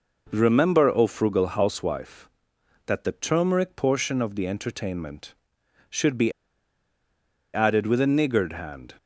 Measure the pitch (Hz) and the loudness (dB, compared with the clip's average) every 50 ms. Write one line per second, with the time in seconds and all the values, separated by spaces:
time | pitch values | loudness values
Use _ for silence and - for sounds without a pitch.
0 | _ _ _ _ _ - - 107 113 117 117 127 160 180 180 160 147 127 - 117 | _ _ _ _ _ -6 -2 2 2 4 4 4 4 4 4 4 4 4 4 4
1 | 117 107 - - 113 107 101 98 92 87 - 104 101 104 - - - 85 73 67 | 2 2 2 -2 -2 2 2 2 0 0 0 0 0 0 0 -4 -4 -4 -4 -4
2 | 65 - - - - _ _ _ _ _ _ _ _ _ _ _ _ - 104 - | -8 -14 -20 -20 -20 _ _ _ _ _ _ _ _ _ _ _ _ -4 -4 -2
3 | _ 98 - _ - - 156 165 175 185 180 180 185 180 _ - - 131 135 131 | _ -6 -6 _ -4 -2 0 0 2 0 0 0 -2 -4 _ -2 0 0 0 0
4 | - - 135 127 120 107 101 104 92 90 101 104 - 120 110 - 113 95 90 87 | -2 -4 -2 -4 -4 -4 -4 -4 -4 -4 -4 -6 -6 -8 -8 -6 -8 -6 -6 -6
5 | 80 73 73 76 - - _ _ _ _ _ _ _ _ _ _ _ _ - - | -8 -10 -12 -14 -18 -20 _ _ _ _ _ _ _ _ _ _ _ _ -6 -2
6 | - 151 131 117 117 110 - _ _ _ _ _ _ _ _ _ _ _ _ _ | -2 -2 2 2 0 0 -2 _ _ _ _ _ _ _ _ _ _ _ _ _
7 | _ _ _ _ _ _ _ _ _ _ - 101 110 110 104 107 104 107 120 120 | _ _ _ _ _ _ _ _ _ _ -2 2 2 4 4 2 2 2 2 2
8 | 135 139 139 151 156 139 120 110 92 82 78 - 87 76 73 67 62 - - _ | 2 2 2 2 0 2 2 0 0 0 -6 -10 -10 -12 -12 -14 -16 -20 -20 _
9 | _ | _